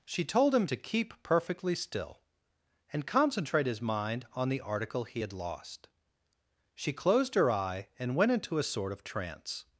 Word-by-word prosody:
She 175 - -1
told 265 +9 +5
him 235 -7 +5
to - - -1
keep 225 0 -3
perfectly 175 +2 +1
still, - - -5 0.7
and 145 -1 -4
concentrate 205 - +3
his 115 -3 -2
mind 110 +1 -2
on 130 0 0
the 135 0 -1
article 115 +2 -3
he 115 +1 -7
had 105 -3 -5
lost. 85 -2 -9 0.9
She 150 - -3
closed 250 - +3
her - - +6
eye 95 0 -2
and 125 +1 -2
went 205 +8 +6
into 205 -9 0
a 150 - +2
sort 95 -5 -2
of 100 0 -10
trance. 90 -10 -6
135 Hz, 170 wpm, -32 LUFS, -, 0.9 s, her